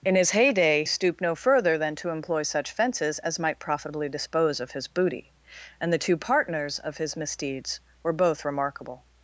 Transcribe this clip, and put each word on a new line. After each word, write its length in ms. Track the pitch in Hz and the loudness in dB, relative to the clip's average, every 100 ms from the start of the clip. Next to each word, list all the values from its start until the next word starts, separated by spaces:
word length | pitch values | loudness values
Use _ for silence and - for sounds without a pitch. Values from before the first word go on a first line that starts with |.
In 120 | 190 | 4
his 160 | 190 175 | 4 4
heyday 520 | 202 269 202 165 151 | 4 4 6 4 4
stooped 360 | 151 - 180 160 | 2 0 0 0
no 140 | 170 | -2
further 420 | 165 254 269 180 160 | 0 4 4 4 2
than 180 | 151 151 | 0 -2
to 120 | 175 | -4
employ 320 | 160 156 160 | -4 -2 -2
such 300 | 147 151 - | 0 -4 -4
fences 480 | - 247 - 151 156 | -2 -2 0 -2 -2
as 200 | 170 160 | -4 -2
might 200 | 160 - | -2 -4
profitably 500 | - 147 147 151 147 | -4 -4 -4 -6 -6
dispose 500 | 143 - 160 160 139 | -6 -2 2 2 0
of 120 | 127 | -6
his 160 | 139 - | -8 -6
booty, 480 | - 180 - _ _ _ - - - | 0 0 0 _ _ _ -20 -20 -6
and 140 | 170 | 0
the 60 | 170 | 0
two 180 | - 165 | 2 0
partners 640 | - 277 247 160 147 - | 2 0 2 -4 -4 -6
of 180 | 156 147 | -8 -6
his 180 | 156 | -6
misdeeds 680 | 165 151 - 143 135 - - _ _ | -4 -8 -6 -6 -6 -8 -10 _ _
were 100 | 170 | -4
both 320 | 160 180 151 | 2 2 2
remarkable. 600 | 147 143 139 - 127 127 _ _ | -2 -2 -4 -4 -14 -14 _ _